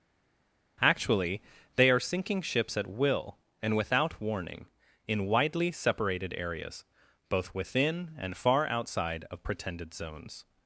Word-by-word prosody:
Actually 95 +2 +4 0.3
they 130 0 +9
are 125 - +6
sinking 185 +8 -2
ships 115 -10 -1
at 105 - -1
will 135 +9 0 0.2
and 110 0 +1
without 125 +9 +2
warning 105 -6 -5 0.4
in 105 -3 0
widely 155 - +3
separated 95 - -1
areas 85 -2 -6 0.4
both 95 -1 -1
within 155 - 0
and 95 -8 -6
far 125 +10 +3
outside 85 -8 -2
of - - -13
pretended 85 -3 -6
zones. 80 -2 -11
110 Hz, 125 wpm, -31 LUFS, 95-135 Hz, 0.4 s, they